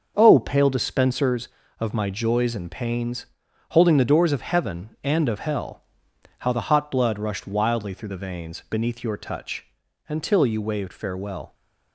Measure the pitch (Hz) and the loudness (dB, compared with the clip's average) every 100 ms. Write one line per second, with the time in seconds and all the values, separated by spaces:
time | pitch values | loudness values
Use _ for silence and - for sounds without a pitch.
0 | _ - 226 143 - 139 143 131 - - | _ 6 8 8 6 2 2 0 -2 0
1 | 131 - 135 123 120 _ _ _ 113 110 | 0 2 0 0 -6 _ _ _ -2 0
2 | 101 101 113 120 123 113 85 - 120 120 | -2 -2 0 0 0 -4 -8 -6 -4 -2
3 | 120 120 - _ _ _ _ 160 175 147 | -4 -6 -12 _ _ _ _ 4 6 4
4 | 120 151 170 139 - 175 127 85 110 _ | 4 4 4 -2 -2 -2 -2 -8 -10 _
5 | 139 156 139 104 147 139 67 - _ _ | -4 0 0 -2 -4 -6 -6 -14 _ _
6 | _ _ _ _ 127 117 - 151 143 131 | _ _ _ _ -4 -4 2 0 2 0
7 | 120 104 107 104 - 101 110 117 101 92 | 0 0 -4 -6 -4 -2 0 0 -4 -8
8 | 104 92 95 87 82 82 _ 110 117 117 | -8 -8 -6 -6 -8 -12 _ -2 -2 -4
9 | 117 104 - 82 - - _ _ _ _ | -6 -6 -8 -10 -8 -12 _ _ _ _
10 | _ 156 - 196 131 107 104 107 95 - | _ -8 0 2 2 0 -2 -4 -6 -6
11 | 98 92 101 90 - _ _ _ _ | -6 -6 -6 -8 -12 _ _ _ _